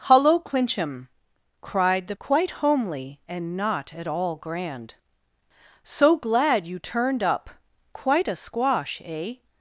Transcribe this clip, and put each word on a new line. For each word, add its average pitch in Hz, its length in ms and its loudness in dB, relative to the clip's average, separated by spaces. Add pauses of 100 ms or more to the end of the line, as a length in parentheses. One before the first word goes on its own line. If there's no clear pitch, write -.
Hullo 294 380 8
Clincham 156 680 -2 (520)
cried 185 460 0
the 202 120 -6
Quite 330 420 0
homely 156 640 0
and 175 280 -6
not 190 380 -2
at 170 120 -8
all 170 300 -2
grand 156 580 -8 (880)
so 311 340 4
glad 233 520 0
you 180 100 -8
turned 240 460 -2
up 165 260 0 (440)
quite 294 340 0
a 185 80 -4
squash 233 680 -4
eh. 170 340 -8 (240)